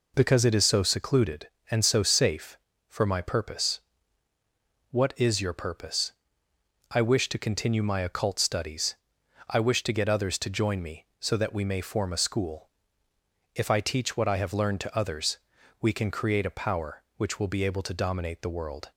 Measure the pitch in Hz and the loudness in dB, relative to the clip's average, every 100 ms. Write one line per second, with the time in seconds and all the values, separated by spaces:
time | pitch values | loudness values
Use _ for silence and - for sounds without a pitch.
0 | _ - 127 131 120 107 - 107 92 - | _ 2 6 6 6 6 4 4 2 0
1 | - 139 98 76 - _ - 113 107 113 | 2 2 2 -2 -14 _ -2 2 4 2
2 | 95 - 117 78 - - _ _ _ - | 2 4 2 0 -10 -20 _ _ _ -2
3 | 104 92 - 117 - 98 - - _ _ | 0 0 -2 -4 -4 -4 -4 -4 _ _
4 | _ _ _ _ _ _ _ _ _ 120 | _ _ _ _ _ _ _ _ _ 0
5 | 131 - 120 101 92 - 92 85 80 - | 0 2 0 0 -4 -4 -8 -8 -6 -4
6 | - _ _ _ _ _ _ _ _ 120 | -4 _ _ _ _ _ _ _ _ 0
7 | 113 131 - - - 101 120 113 104 98 | 4 2 2 -4 -4 -2 0 0 0 0
8 | 90 - 104 - - 90 78 80 - - | -2 -2 -2 0 -2 -2 -6 -4 -6 -6
9 | _ _ _ _ - 120 113 120 - 107 | _ _ _ _ -2 0 2 2 0 0
10 | 104 104 98 - - 92 107 98 82 80 | 2 2 0 -2 -4 0 0 0 -6 -12
11 | _ _ - 107 107 104 98 95 - 110 | _ _ -2 0 0 -2 -2 -2 -2 -2
12 | 95 87 - 110 87 78 _ _ _ _ | -2 -2 -2 -2 -4 -6 _ _ _ _
13 | _ _ _ _ _ - - 107 - 131 | _ _ _ _ _ -6 2 2 2 -2
14 | 120 - 104 98 98 101 104 98 - 113 | -2 0 0 0 0 0 0 0 -2 -2
15 | 98 76 - - _ _ - _ 113 - | -2 -2 -4 -6 _ _ -20 _ 0 2
16 | 107 - 113 104 90 - - 90 76 - | -2 0 0 2 0 -4 -2 -2 -4 -12
17 | _ _ 104 - 101 98 98 95 - 90 | _ _ -4 -2 -2 0 0 -2 -6 -2
18 | 92 92 85 85 90 85 78 71 - | -2 -2 -4 -6 -6 -6 -6 -8 -14